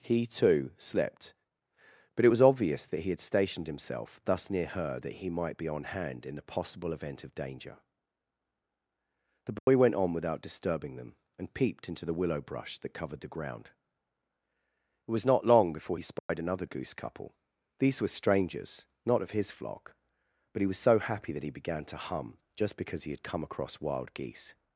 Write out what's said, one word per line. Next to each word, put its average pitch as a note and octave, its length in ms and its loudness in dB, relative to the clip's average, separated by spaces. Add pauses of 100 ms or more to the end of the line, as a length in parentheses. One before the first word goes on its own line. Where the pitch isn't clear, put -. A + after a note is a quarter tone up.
He A#2 220 2
too, E2 520 4
slept, - 580 -4 (800)
but - 100 4
it A#2+ 80 10
was A#2 100 6
obvious B2+ 440 6
that D#2 160 -4
he F#2 80 -2
had E2+ 100 -2
stationed F#2+ 480 0
himself C2 560 -8
thus - 260 0
near F2+ 160 0
her D2+ 320 -4
that - 240 -10
he F#2 80 -4
might E2+ 280 -4
be D#2 100 -4
on D2+ 160 -4
hand C#2 420 -6
in C#2 100 -8
the - 160 -14
possible F2 420 -4
event D2 320 -8
of C#2 100 -16
danger. C2+ 440 -10 (1600)
The - 80 -6
boy C3 240 4
went B2 200 6
on F2+ 180 2
without D#2+ 260 -2
disturbing D#2 560 -4
them B1 200 -14 (220)
and F#2 140 -10
peeped - 380 -2
into E2+ 160 -6
the E2 80 -2
willow E2 260 0
brush - 380 -10
that - 200 -10
covered D2 220 -8
the - 80 -12
ground. C2 440 -8 (1300)
It A2 60 -4
was A2+ 140 0
not B2+ 200 6
long G#2+ 280 8
before D#2+ 240 -4
he E2 80 -6
spied - 360 -6
another F2+ 280 -2
goose - 260 -8
couple. - 420 -10 (440)
These C3+ 200 2
were - 220 -2
strangers, - 640 2 (220)
not A#2 160 4
of F2+ 80 -8
his G#2 200 0
flock, - 440 -12 (580)
but G#2 80 -4
he G2 60 4
was F#2+ 100 0
so A#2 220 6
happy G#2 340 -4
that D2 120 -4
he D2 60 -4
began D#2 340 -6
to D#2+ 120 -10
hum C#2+ 400 -6 (180)
just G#2 220 -2
because - 280 -6
he D2+ 60 -6
had C#2+ 120 -8
come E2 200 -4
across - 380 -6
wild C2+ 320 -4
geese. - 440 -10 (180)